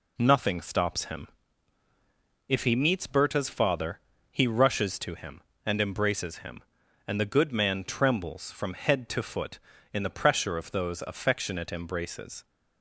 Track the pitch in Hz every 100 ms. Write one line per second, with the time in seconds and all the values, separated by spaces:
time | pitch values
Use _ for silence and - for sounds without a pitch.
0 | _ - 120 139 - 87 - 101 87 -
1 | - 76 - _ _ _ _ _ _ _
2 | _ _ _ _ - 135 127 117 151 185
3 | - 139 143 147 135 - 104 82 80 -
4 | _ _ _ - 123 110 131 - 101 -
5 | - 82 76 69 _ _ - 104 104 95
6 | 104 104 85 - - - _ _ _ _
7 | - 104 104 139 156 117 101 95 95 -
8 | 135 113 85 78 - - 98 90 - 139
9 | 117 - - 98 76 - - - _ 104
10 | 98 - 147 143 101 82 - 98 90 87
11 | - - - 127 - 90 85 85 85 90
12 | 85 - - - _ _ _ _